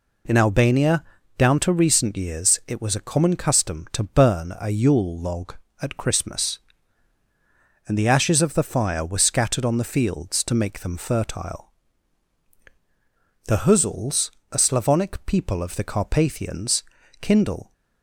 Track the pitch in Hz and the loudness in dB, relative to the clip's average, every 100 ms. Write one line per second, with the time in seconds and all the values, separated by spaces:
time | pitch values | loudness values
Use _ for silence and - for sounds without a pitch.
0 | _ _ - 117 110 101 120 127 147 165 | _ _ 0 4 4 4 4 4 2 0
1 | - _ _ - 127 147 - 175 165 - | -2 _ _ 2 4 4 2 2 4 2
2 | 170 98 90 80 95 - - 123 110 101 | 0 -4 -6 -2 0 0 -2 -6 -4 -4
3 | - 143 170 175 - - - 82 - - | -2 0 2 0 0 0 0 -8 -8 -6
4 | 104 - 131 87 85 95 107 104 127 135 | 0 4 4 4 -8 -8 -4 2 4 4
5 | 92 85 87 87 87 - _ _ 165 - | 0 -4 -6 -6 -8 -14 _ _ -10 -4
6 | - - - - - - _ _ _ _ | -2 -2 -2 -6 -6 -6 _ _ _ _
7 | _ _ _ _ _ _ _ _ - 107 | _ _ _ _ _ _ _ _ -4 0
8 | 110 139 - 160 160 - - 131 104 82 | 2 2 2 2 2 -2 -2 -2 -2 -2
9 | 82 95 - - 110 - 120 117 117 143 | -4 0 0 2 -2 -2 -2 -2 -2 -2
10 | 110 85 82 - - 117 101 - 90 87 | -2 -4 -6 -6 -2 0 -2 -4 -8 -8
11 | - 120 110 - 87 87 - _ _ _ | -2 -2 -2 -6 -8 -10 -16 _ _ _
12 | _ _ _ _ _ _ - _ _ _ | _ _ _ _ _ _ -20 _ _ _
13 | _ _ _ _ - 104 127 214 104 87 | _ _ _ _ -2 0 4 4 2 -4
14 | 117 - - _ _ - - 127 143 151 | -4 -4 -4 _ _ 0 2 2 2 2
15 | 196 - - 196 - 92 87 - - 104 | 0 -6 -2 -2 0 -4 -4 -6 -4 -4
16 | 98 - 156 - 90 82 95 - - _ | 0 2 0 -2 -10 -8 -4 -4 -4 _
17 | _ - - 214 185 87 - _ _ _ | _ -12 2 2 2 -4 -12 _ _ _